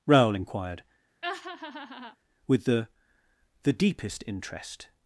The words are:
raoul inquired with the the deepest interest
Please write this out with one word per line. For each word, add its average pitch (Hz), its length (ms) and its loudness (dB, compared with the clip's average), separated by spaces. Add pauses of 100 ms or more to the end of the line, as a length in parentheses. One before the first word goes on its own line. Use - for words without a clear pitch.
raoul 123 280 8
inquired 92 480 -6 (1600)
with 127 160 4
the 117 240 0 (760)
the 143 100 2
deepest 170 520 -2
interest - 640 -10 (180)